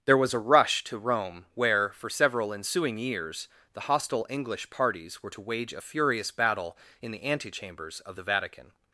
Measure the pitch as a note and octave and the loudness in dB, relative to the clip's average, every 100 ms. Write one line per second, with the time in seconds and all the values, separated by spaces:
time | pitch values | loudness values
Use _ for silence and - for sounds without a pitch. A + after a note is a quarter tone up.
0 | - C3+ B2+ B2 A2 D3+ A#2+ - - A2+ | 6 6 6 0 6 6 6 0 -4 -4
1 | A2+ A#2 F#2+ F2 - - A#2+ G#2 G2+ - | 0 0 0 -8 -12 2 4 4 2 -2
2 | A2 - C#3+ A#2+ G#2 G#2 G2 F3+ D3+ A2 | -8 4 4 4 -2 -4 -2 0 0 -2
3 | B2+ G#2 D#2+ - - _ _ - - D3 | -4 -4 -6 -10 -14 _ _ -10 0 0
4 | - B2 A2+ C#3 B2 G2+ - - B2+ F#2 | 2 -2 -2 -6 -4 -6 -8 0 0 0
5 | E2 - G2+ - G2+ A2+ A#2 - - D3+ | -10 -12 -12 -10 -6 -4 -4 -8 -8 0
6 | D3 A2+ G2 - A2+ G#2 E2+ - - _ | 0 0 -4 2 2 2 -4 -8 -20 _
7 | A#2 G#2+ C3 D3 A#2 - G2 E2+ D#2+ - | -10 -8 -4 -4 -4 -10 -12 -12 -12 -12
8 | - F#2+ F#2 G2+ F#2 - B1+ _ _ | -12 -10 0 0 0 -12 -20 _ _